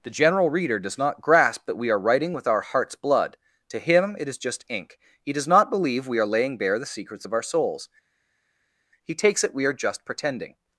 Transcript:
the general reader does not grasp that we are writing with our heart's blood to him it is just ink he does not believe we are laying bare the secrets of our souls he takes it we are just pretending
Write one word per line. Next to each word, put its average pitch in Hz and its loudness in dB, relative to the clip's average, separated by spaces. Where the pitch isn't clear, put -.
the 123 -12
general 160 2
reader 143 -2
does 98 -8
not 139 -4
grasp 147 4
that 85 -6
we 117 -2
are 104 4
writing 135 2
with 127 -4
our 107 2
heart's - -2
blood 127 0
to 117 -10
him 180 2
it 147 -6
is 127 -12
just - -8
ink 101 -10
he 143 -6
does 143 -4
not 185 6
believe 135 -2
we 120 0
are 107 2
laying 117 0
bare 101 0
the 135 -8
secrets 104 -14
of 101 -8
our 113 0
souls 110 -4
he 165 -10
takes 202 2
it - -4
we 135 -2
are 139 2
just 110 -4
pretending 127 -8